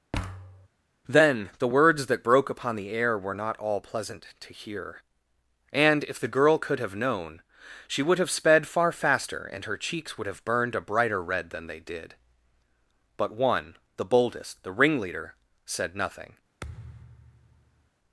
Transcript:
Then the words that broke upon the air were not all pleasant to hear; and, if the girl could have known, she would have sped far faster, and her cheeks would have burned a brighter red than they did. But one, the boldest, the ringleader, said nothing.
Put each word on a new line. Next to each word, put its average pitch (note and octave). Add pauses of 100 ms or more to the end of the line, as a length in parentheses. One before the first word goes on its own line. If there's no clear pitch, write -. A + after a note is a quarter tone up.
(1080)
Then C3 (100)
the B2+
words C#3+
that A#2
broke C3+
upon A#2+
the G2
air A2+
were F#2+
not G#2+
all G#2
pleasant G#2 (120)
to -
hear; F2+ (680)
and, D3+
if -
the A2
girl D3
could C#3+
have G2+
known, G2 (440)
she -
would E3+
have F3
sped D#3
far E3+
faster, -
and -
her G#2
cheeks -
would G#2+
have G2
burned A#2+
a G#2
brighter G#2
red E2+
than E2
they D#2+
did. E2+ (1040)
But G2+
one, G#2+ (220)
the G2+
boldest, -
the F#2+
ringleader, G2 (320)
said F2
nothing. F2+ (1700)